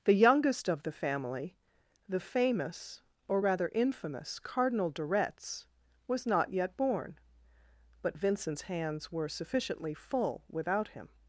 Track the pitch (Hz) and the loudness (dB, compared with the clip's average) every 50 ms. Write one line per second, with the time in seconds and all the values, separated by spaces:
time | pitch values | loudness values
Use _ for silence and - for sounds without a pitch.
0 | _ - 202 196 220 233 269 294 285 285 247 - - 196 165 147 - 156 151 - | _ 6 8 8 10 8 8 8 4 2 0 0 0 -2 -2 -2 -4 -8 -6 -2
1 | - 143 139 139 131 123 131 131 139 180 _ _ _ _ _ _ _ _ _ _ | -2 0 0 0 -2 -4 -4 -6 -6 -8 _ _ _ _ _ _ _ _ _ _
2 | _ - 185 180 - - - 254 247 262 240 185 139 156 165 - - - - - | _ -4 -4 -4 -4 -2 0 2 2 2 2 0 -2 -4 -6 -10 -14 -16 -16 -20
3 | _ _ _ _ _ - 196 196 202 196 185 180 180 165 - 226 240 269 262 - | _ _ _ _ _ -2 0 2 2 2 2 2 0 0 2 2 2 2 0 -2
4 | - 156 139 123 156 - - - _ - - 254 254 262 240 214 185 165 147 - | -6 -6 -6 -8 -8 -10 -12 -12 _ -6 0 0 0 2 2 0 0 0 -2 -4
5 | 156 147 185 208 185 - - - - - - - - _ _ _ _ _ _ _ | -2 0 2 2 2 0 -4 -12 -14 -12 -12 -12 -14 _ _ _ _ _ _ _
6 | _ - 247 247 - 233 208 170 - - 190 185 180 185 - - 269 269 226 160 | _ -4 -4 -2 0 2 2 2 2 2 0 -2 -2 -2 -2 -2 -2 0 0 -2
7 | - - 151 - _ _ _ _ _ _ _ _ - - _ _ _ _ - _ | -4 -8 -12 -18 _ _ _ _ _ _ _ _ -20 -20 _ _ _ _ -20 _
8 | - 170 - 156 196 196 202 202 - 165 151 - - - 185 170 160 156 151 156 | -6 -4 -4 0 0 0 0 0 -2 -6 -6 -6 -6 -6 -4 -2 -2 -2 -4 -6
9 | - - 170 165 156 147 - - 160 - - 262 - - 185 - 165 156 151 - | -8 -6 -4 -4 -4 -4 -4 -8 -6 -2 -2 -2 0 -2 -8 -6 -6 -8 -8 -8
10 | - - - 254 220 151 120 - _ - - 160 160 175 190 214 214 - - - | -8 -4 -2 0 0 0 -2 -6 _ -8 -6 -4 -2 0 0 0 -2 -4 -10 -16
11 | 90 - _ _ _ | -16 -16 _ _ _